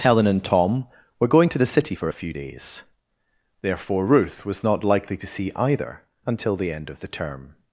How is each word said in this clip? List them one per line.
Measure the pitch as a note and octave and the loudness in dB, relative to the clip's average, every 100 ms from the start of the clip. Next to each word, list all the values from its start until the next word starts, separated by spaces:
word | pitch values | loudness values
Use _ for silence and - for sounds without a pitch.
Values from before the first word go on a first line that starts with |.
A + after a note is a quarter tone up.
Helen | B2+ A2+ | 6 6
and | G#2+ F#2+ | 4 2
Tom | - F#2 F2+ B2+ B2+ _ _ _ | 2 2 2 0 -6 _ _ _
were | A#2+ | 4
going | D#3 E3+ | 4 4
to | C#3 | 2
the | |
city | B2+ - - | 2 2 0
for | F2 E2 | -4 -6
a | |
few | - E2+ | -6 -10
days, | D2 C2+ C2+ - - - _ _ _ _ _ _ _ | -10 -12 -8 -6 -6 -10 _ _ _ _ _ _ _
therefore | G2 F2+ - F#2+ G2 | -4 -4 -2 -2 4
Ruth | C#3 E2+ - | 4 2 -6
was | G2+ F#2+ | -8 -4
not | A2 G#2 | 0 0
likely | G#2 G2+ - F#2+ | 2 2 0 -8
to | F#2 | -6
see | - F#2+ | -4 -4
either | - B2+ C#3+ A#1 - _ _ - | -2 -2 0 -4 -12 _ _ -6
until | A#2 A2+ F#2+ | -2 -2 -2
the | F2+ | -2
end | D#2 D2 | -4 -10
of | C#2+ | -14
the | - | -14
term. | - D#2 C2+ C2+ _ _ | -8 -8 -10 -16 _ _